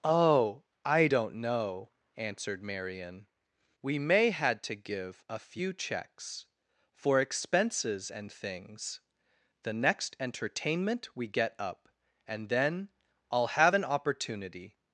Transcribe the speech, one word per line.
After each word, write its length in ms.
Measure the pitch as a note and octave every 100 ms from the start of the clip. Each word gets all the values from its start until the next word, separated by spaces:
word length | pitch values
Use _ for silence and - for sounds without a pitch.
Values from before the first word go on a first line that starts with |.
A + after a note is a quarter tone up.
"Oh, 600 | D#3 E3 E3 C#3+ A2 A#2+ _ _
I 240 | C3+ D#3
don't 300 | D#3+ C3 A2
know," 560 | G#2 A#2 A#2+ G#2 F#2 F#2+ _ _
answered 480 | - G#2+ G2+ - F#2+
Marian, 640 | G2+ G2 F#2 F#2 F2+ F#2 G#2+ _ _ _ _ _
"we 180 | C3+ D3
may 300 | D3 G3 A#3
had 340 | D#3+ C#3 A#2
to 120 | -
give 500 | G#2 - G2 F#2 - -
a 100 | A2+
few 340 | - E3 F#3
checks 720 | F#3 - F#2+ - - - - - _ _ _ _
for 260 | _ C#3+ C3+
expenses 920 | C3+ - - F3 A3+ - A#2+ G2+ -
and 220 | G#2+ G#2
things, 680 | - G2+ F2+ G2+ G#2+ - - _ _ _ _ _ _
the 100 | A2+
next 420 | A2 C3+ G3 - -
entertainment 960 | B2+ - A2 - D3+ E3+ G3 A#3+ - -
we 100 | A#2
get 300 | B2 A2+ -
up, 300 | G2 - _ _ _ _ -
and 220 | A2 G#2+
then 420 | B2 D3 F3 G3 _ _ _ _
I'll 160 | B2 A#2+
have 280 | - E3
an 120 | G3
opportunity." 920 | C#3 C#3+ D3 C3+ - G#2+ F#2+ F2+ F#2+ _ _